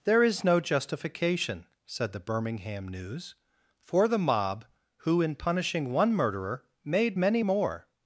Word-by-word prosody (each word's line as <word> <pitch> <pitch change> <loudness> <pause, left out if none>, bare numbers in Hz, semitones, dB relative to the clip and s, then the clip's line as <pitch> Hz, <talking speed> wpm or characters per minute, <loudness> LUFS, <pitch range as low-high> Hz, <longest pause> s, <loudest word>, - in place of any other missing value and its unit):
"There 225 +3 +6
is 230 -4 +2
no 175 -2 +6
justification," 160 - -2 0.2
said 115 -4 -4
the 105 - -9
Birmingham 110 -1 -5
News, 95 - -10 0.4
"for 190 +5 +3
the 230 0 +2
mob 105 - 0 0.3
who, 170 +1 +2
in 155 -2 0
punishing 170 -3 -1
one 210 - +4
murderer, 105 - -2 0.2
made 195 +6 +1
many 205 +6 +3
more." 200 -1 0
165 Hz, 140 wpm, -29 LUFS, 110-185 Hz, 0.4 s, There